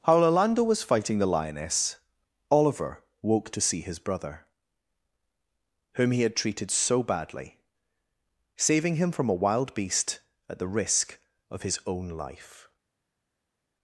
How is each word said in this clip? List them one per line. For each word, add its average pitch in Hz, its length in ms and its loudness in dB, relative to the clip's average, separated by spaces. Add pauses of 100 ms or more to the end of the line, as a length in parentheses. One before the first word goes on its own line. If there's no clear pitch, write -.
While 170 200 6
Orlando 202 400 4
was 220 180 2
fighting 110 380 0
the 98 80 4
lioness, 78 680 -2 (520)
Oliver 143 540 2 (180)
woke 107 300 0
to 104 100 -4
see 90 200 -2
his 82 180 -10
brother, 80 480 -8 (1500)
whom 123 160 2
he 123 140 2
had 110 120 0
treated 104 360 -4
so 123 320 0
badly, 78 560 -6 (960)
saving 156 400 0
him 175 160 2
from 135 180 0
a 90 120 2
wild 113 340 0
beast - 440 -4 (300)
at - 80 -10
the 92 100 -4
risk - 520 -2 (320)
of 95 100 -10
his 95 240 -4
own 92 240 -6
life. - 640 -12 (1120)